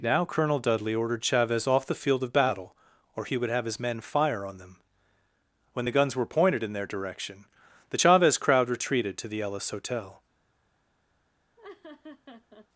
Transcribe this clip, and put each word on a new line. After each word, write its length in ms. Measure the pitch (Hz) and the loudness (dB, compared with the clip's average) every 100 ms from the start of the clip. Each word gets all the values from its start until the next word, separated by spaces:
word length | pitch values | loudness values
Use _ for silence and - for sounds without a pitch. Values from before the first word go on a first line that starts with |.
Now 240 | 117 143 | 2 2
Colonel 320 | 175 - 156 143 | 2 0 2 2
Dudley 380 | 120 110 107 | 2 2 0
ordered 280 | 113 113 117 | -2 -2 -2
Chavez 440 | - 127 113 117 131 | 2 2 4 2 4
off 180 | 131 | 2
the 80 | - | 2
field 300 | - 143 131 | -4 0 0
of 100 | 123 | 2
battle, 400 | 139 127 95 92 _ _ _ _ | 2 2 0 -10 _ _ _ _
or 80 | - | -10
he 140 | 107 127 | -4 -2
would 140 | 120 | 0
have 140 | 120 | -2
his 140 | 117 110 | -2 -4
men 220 | 120 113 | -4 -6
fire 440 | - 147 151 110 98 | -2 0 0 -2 -8
on 100 | 95 | -12
them. 200 | 92 92 _ _ _ _ _ _ _ _ _ | -18 -20 _ _ _ _ _ _ _ _ _
When 140 | - | -6
the 60 | 123 | 0
guns 240 | 135 143 | 2 2
were 120 | 127 113 | 0 -2
pointed 360 | 156 185 131 | 2 2 2
in 100 | 107 | -4
their 140 | 104 98 | -4 -6
direction, 580 | 101 95 90 - 101 - _ - - _ | -6 -6 -8 -12 -14 -20 _ -20 -20 _
the 80 | |
Chavez 420 | - 175 180 170 - | 2 6 6 6 4
crowd 320 | - 131 123 | 2 4 2
retreated 480 | 120 - 131 104 92 | -2 -2 -2 -2 -6
to 100 | 110 | -8
the 120 | 107 | -6
Ellis 300 | 104 101 - | -4 -6 -8
Hotel. 500 | 107 - 123 95 - _ _ _ _ _ _ _ _ _ _ _ _ _ _ 415 370 311 294 311 277 - 233 _ 214 214 | -10 -6 -6 -8 -20 _ _ _ _ _ _ _ _ _ _ _ _ _ _ -20 -18 -20 -18 -18 -18 -20 -20 _ -20 -20